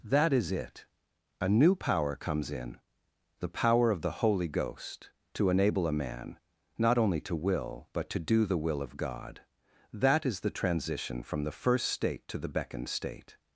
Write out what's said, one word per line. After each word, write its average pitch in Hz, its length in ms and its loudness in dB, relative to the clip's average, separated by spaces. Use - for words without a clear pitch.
That 143 300 4
is 98 180 2
it. 76 340 -4
A 98 80 2
new 131 280 6
power 78 400 0
comes 76 360 -2
in. 62 280 -6
The 87 100 -6
power 117 420 2
of 82 100 -2
the 80 100 -2
Holy 98 360 0
Ghost, - 640 -6
to 98 160 2
enable 92 380 4
a 78 40 0
man, 60 460 -4
not 117 200 4
only 98 240 2
to - 140 -4
will, 73 580 -2
but 82 160 -4
to 98 100 -4
do 110 260 2
the 90 120 0
will 78 240 -2
of 69 160 -8
God. 58 440 -8
That 135 320 2
is 113 140 -2
the 107 100 -2
transition 78 720 -2
from 73 220 -4
the 73 80 -2
first 123 360 0
state - 420 -4
to - 80 -6
the 73 120 -6
beckoned 71 400 -4
state. - 480 -8